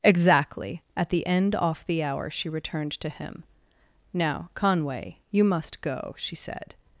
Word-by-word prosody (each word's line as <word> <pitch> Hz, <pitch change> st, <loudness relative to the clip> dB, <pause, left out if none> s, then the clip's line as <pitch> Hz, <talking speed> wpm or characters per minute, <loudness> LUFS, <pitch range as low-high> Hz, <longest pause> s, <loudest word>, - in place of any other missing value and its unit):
Exactly 175 Hz, -4 st, +5 dB
at 175 Hz, -1 st, 0 dB
the 175 Hz, -2 st, +1 dB
end 185 Hz, +3 st, +3 dB
off 165 Hz, -5 st, 0 dB
the 165 Hz, -3 st, 0 dB
hour 140 Hz, -2 st, -3 dB
she 160 Hz, +2 st, -2 dB
returned 155 Hz, -1 st, -4 dB
to 155 Hz, -, -4 dB
him. -, -, -11 dB, 0.7 s
"Now, 165 Hz, -2 st, -1 dB
Conway, 165 Hz, -10 st, 0 dB
you 210 Hz, 0 st, +5 dB
must 180 Hz, -6 st, +1 dB
go," -, -, -5 dB
she -, -, -4 dB
said. -, -, -8 dB
170 Hz, 155 wpm, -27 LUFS, 155-180 Hz, 0.7 s, Exactly